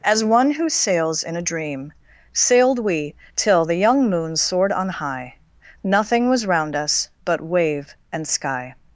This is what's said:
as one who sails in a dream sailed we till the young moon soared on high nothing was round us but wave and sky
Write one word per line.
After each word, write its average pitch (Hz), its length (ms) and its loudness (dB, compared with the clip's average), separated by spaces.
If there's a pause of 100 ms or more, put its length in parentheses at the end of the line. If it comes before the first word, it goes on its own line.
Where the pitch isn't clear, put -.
as 220 200 2
one 240 300 4
who 320 140 -2
sails 165 540 0
in 165 140 -6
a 175 80 -6
dream 151 500 -6 (400)
sailed 254 460 2
we 165 340 -2 (220)
till 175 300 4
the 165 100 0
young 233 340 4
moon 165 260 -2
soared 185 360 0
on 190 180 -2
high 131 460 -8 (480)
nothing 214 440 2
was 247 200 0
round 156 280 0
us 151 340 -2 (140)
but 170 160 -2
wave 160 540 -2 (180)
and 160 160 -6
sky 127 460 -6 (220)